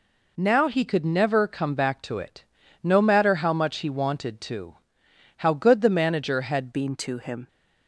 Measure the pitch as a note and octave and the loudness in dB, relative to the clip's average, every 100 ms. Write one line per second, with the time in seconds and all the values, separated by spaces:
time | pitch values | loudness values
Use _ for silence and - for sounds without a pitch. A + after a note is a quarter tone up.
0 | _ _ _ - F#3+ A#3+ D4+ B3+ - F#3 | _ _ _ -4 2 2 2 -2 -2 -2
1 | D#3+ E3+ G#3+ A3 G#3 - D#3 C#3 C3+ C3+ | 0 0 2 2 0 -2 -4 0 -2 -2
2 | - A2 F2 - _ _ _ _ E3+ F#3+ | -8 -8 -8 -16 _ _ _ _ 2 4
3 | G#3+ G#3 G#3 F3+ E3+ D#3+ D#3 - D3+ C3+ | 6 4 4 2 0 0 -2 -2 -6 -4
4 | C#3 C#3+ B2+ G#2+ - A2+ E2+ - _ _ | -4 -4 -8 -10 -10 -10 -10 -18 _ _
5 | _ _ _ _ E3 D3+ A3+ B3 A3 F3+ | _ _ _ _ -2 2 4 4 4 2
6 | D#3+ D#3+ C#3 C3 B2+ C#3+ B2+ C#3 C#3 C3+ | 0 -2 -2 -4 -2 -4 -4 -6 -6 -6
7 | - B2 B2+ A#2+ B2 _ _ _ | -8 -8 -8 -12 -12 _ _ _